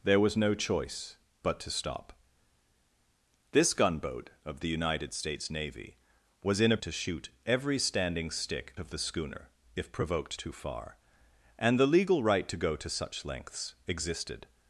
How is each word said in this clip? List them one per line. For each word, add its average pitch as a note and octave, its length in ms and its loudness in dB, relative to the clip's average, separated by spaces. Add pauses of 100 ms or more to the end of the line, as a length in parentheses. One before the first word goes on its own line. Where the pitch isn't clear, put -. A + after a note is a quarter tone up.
There G2+ 160 6
was G#2 160 4
no G#2 200 4
choice - 600 -4 (260)
but E2 180 0
to - 80 -10
stop. - 440 -6 (1400)
This E3 220 6
gunboat D2 580 2 (140)
of D2 160 -8
the E2+ 60 -4
United D#2+ 460 0
States - 380 -6
Navy D2+ 460 -8 (460)
was G2 160 2
in A2+ 120 8
a A2 80 4
to E2+ 120 -8
shoot - 380 -6 (160)
every C3 320 0
standing E2+ 520 0
stick - 480 -6
of D#2 120 -10
the D#2+ 80 -8
schooner, - 500 -6 (260)
if - 160 -6
provoked D#2+ 480 -4
too - 160 -10
far, - 460 -10 (600)
and A#2+ 220 2
the C3+ 60 8
legal F3 360 4
right G#2 260 4
to F2+ 100 -6
go E2 180 0
to - 140 -8
such - 340 -8
lengths - 500 -10 (140)
existed. E2 600 -6 (220)